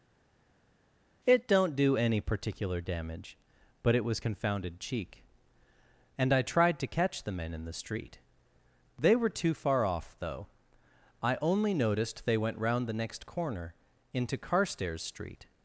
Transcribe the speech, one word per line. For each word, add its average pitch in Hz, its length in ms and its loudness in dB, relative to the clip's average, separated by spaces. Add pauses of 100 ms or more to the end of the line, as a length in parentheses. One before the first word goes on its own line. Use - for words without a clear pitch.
(1200)
It 247 220 6
don't 190 260 4
do 135 220 4
any 117 240 2
particular 98 640 -2
damage, 85 560 -6 (440)
but 120 140 4
it 120 80 2
was 113 160 -2
confounded 98 640 -4
cheek; - 420 -8 (960)
and 131 160 2
I 131 80 4
tried 170 380 2
to 135 80 -4
catch - 380 -2
the 104 60 -4
men 82 220 -4
in 80 140 -8
the - 80 -8
street. - 460 -8 (800)
They 175 160 6
were 233 140 0
too 165 240 0
far 135 320 2
off 87 340 -2
though; 73 280 -6 (760)
I 123 200 0
only 202 320 2
noticed 110 500 0
they 113 140 2
went 110 180 -2
round 120 300 0
the 110 80 -4
next 113 320 -6
corner 104 480 -6 (400)
into 127 240 -2
Carstairs 98 640 -2
Street." - 420 -12 (200)